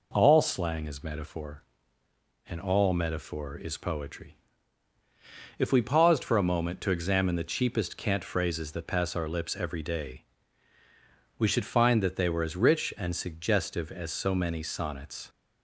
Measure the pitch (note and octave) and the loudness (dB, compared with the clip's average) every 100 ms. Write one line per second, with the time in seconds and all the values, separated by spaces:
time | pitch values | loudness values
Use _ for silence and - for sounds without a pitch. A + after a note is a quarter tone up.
0 | _ G#2+ A2+ D#3 - - E2+ D#2+ D#2 C#2+ | _ 4 8 8 4 -2 -2 -2 -4 -6
1 | D2+ D2+ D2+ D#2+ D2 D2+ _ _ _ _ | -6 -6 -6 -8 -8 -10 _ _ _ _
2 | _ _ _ _ - E2+ G2 G2 G2 F2 | _ _ _ _ -8 -6 2 4 4 2
3 | E2 D#2 - D#2 C#2+ C#2+ D#2+ - F#2 D#2 | 0 -2 -6 -6 -6 -8 -8 -6 -4 -4
4 | C#2+ - D2+ - _ _ _ _ _ _ | -6 -10 -16 -20 _ _ _ _ _ _
5 | _ _ - - - - - C3 A2+ D3 | _ _ -20 -20 -20 -4 2 4 4 4
6 | E3+ D#3+ - A2 F2+ F2 E2 F#2 G2+ F2 | 6 4 2 2 4 2 0 -2 -2 0
7 | E2+ F#2+ F#2+ E2+ D#2+ - B2 A#2 G2 - | 2 2 2 0 -2 -2 0 0 -4 -4
8 | - G2 - F#2 F2+ D#2+ D2+ E2 - F2+ | -2 -2 -2 0 0 -2 -6 -6 -2 -2
9 | E2+ F2 D#2+ E2+ D#2+ - F2 E2 D2+ E2 | 0 -2 -2 -4 -4 -4 -4 -4 -4 -4
10 | C#2 C2 _ _ _ _ _ _ _ _ | -6 -12 _ _ _ _ _ _ _ _
11 | _ _ _ _ A2 - - A#2+ A#2+ A#2 | _ _ _ _ 0 0 2 4 4 4
12 | F#2+ - F2 E2 E2 E2+ B2+ D#3+ - - | 2 0 0 0 -2 4 4 4 -2 -4
13 | F2+ E2+ F2+ D#2+ - G2+ - F2+ D#2+ F2 | -4 -4 -6 -6 2 2 2 -6 -6 -6
14 | E2 - G2 F#2+ F2 E2 D#2+ - D#2 C#2 | -8 -2 0 0 0 -2 -6 -4 -4 -6
15 | C#2+ - - _ _ _ | -10 -14 -16 _ _ _